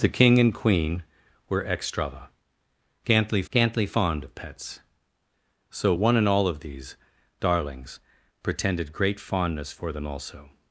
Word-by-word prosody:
The - - +4
king 125 -1 +7
and 120 -1 +6
queen 85 -6 0 0.4
were - - -1
extrava - - -4 0.8
gantly 110 -4 +3
gantly 115 -4 +2
fond 85 - -1
of - - -21
pets; - - -11 0.9
so 100 -3 +1
one 110 +7 +3
and 110 -3 +4
all 100 -1 +3
of 80 -4 -4
these" 70 -4 -12 0.4
darlings" 75 -7 -2 0.4
pretended 85 -6 -2
great 100 +4 -1
fondness 85 -8 -3
for 85 -2 -7
them 75 0 -7
also. 70 0 -10
90 Hz, 135 wpm, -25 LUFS, 75-110 Hz, 0.9 s, king